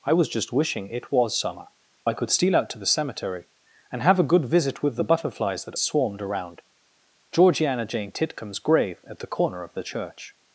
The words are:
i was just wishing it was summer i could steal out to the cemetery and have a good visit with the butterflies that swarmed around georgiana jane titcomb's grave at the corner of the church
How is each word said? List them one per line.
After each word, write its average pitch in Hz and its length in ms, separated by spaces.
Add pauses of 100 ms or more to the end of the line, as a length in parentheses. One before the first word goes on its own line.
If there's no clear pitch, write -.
i 139 100
was 165 160
just - 220
wishing 120 360
it 117 240
was 123 280
summer 90 280 (360)
i 117 80
could - 180
steal 185 240
out 123 160
to - 80
the 101 80
cemetery 107 600 (440)
and 123 120
have 180 180
a 170 40
good 156 200
visit 139 380
with 139 140
the 120 80
butterflies 107 600
that - 140
swarmed 104 440
around 92 400 (680)
georgiana 151 540
jane 107 260
titcomb's 107 480
grave 123 480
at - 120
the - 80
corner 101 360
of 85 120
the 95 80
church - 520 (200)